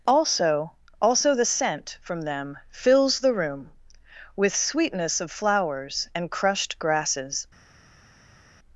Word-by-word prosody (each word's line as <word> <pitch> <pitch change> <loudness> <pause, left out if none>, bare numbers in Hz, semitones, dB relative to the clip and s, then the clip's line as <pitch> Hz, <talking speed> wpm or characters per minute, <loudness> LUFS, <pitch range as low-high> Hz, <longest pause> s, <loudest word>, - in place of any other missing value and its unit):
Also 170 - +3 0.3
also 250 +7 +4
the 240 -2 +2
scent 235 0 -1
from 175 -3 -8
them 140 -1 -7
fills 265 +1 +4
the 260 -1 +3
room 145 - -5 0.7
With 200 0 +1
sweetness 190 - 0
of 175 - -7
flowers 170 -10 -1
and 170 -1 -5
crushed 195 0 -1
grasses. 155 -4 -1
185 Hz, 110 wpm, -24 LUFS, 155-245 Hz, 0.7 s, also